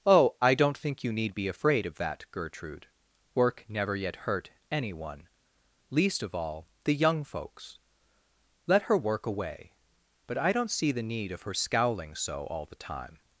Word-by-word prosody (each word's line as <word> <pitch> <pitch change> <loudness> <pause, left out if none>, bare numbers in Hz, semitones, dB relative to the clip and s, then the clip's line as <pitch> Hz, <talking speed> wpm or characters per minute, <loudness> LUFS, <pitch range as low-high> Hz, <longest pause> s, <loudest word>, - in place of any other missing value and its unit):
"Oh, 195 -3 +9
I 125 +1 +8
don't 145 0 +4
think 145 -3 -5
you 120 -3 -1
need 110 -3 -2
be 100 -2 -2
afraid 140 +10 +3
of 85 -4 -6
that, - - -4
Gertrude; - - -9 0.5
work 125 -1 +3
never 100 -2 -1
yet 95 -3 -3
hurt - - -3 0.2
any 135 -10 -1
one, 80 -1 -11 0.6
least 170 - +3
of 105 - -6
all 80 -2 -5 0.2
the 150 - +5
young 160 0 +4
folks. 140 - -11 0.9
Let 195 +3 +6
her 215 - +4
work 110 - -2
away. 105 -3 -6 0.5
But - - -5
I 180 - +4
don't 240 +1 0
see 155 -2 +2
the 120 -3 -4
need 110 -4 -4
of 90 - -9
her 100 - -6
scowling 115 -10 +1
so - - -3
all 80 -2 -6
the - - -19
time. - - -10
115 Hz, 180 wpm, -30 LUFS, 95-150 Hz, 0.9 s, Oh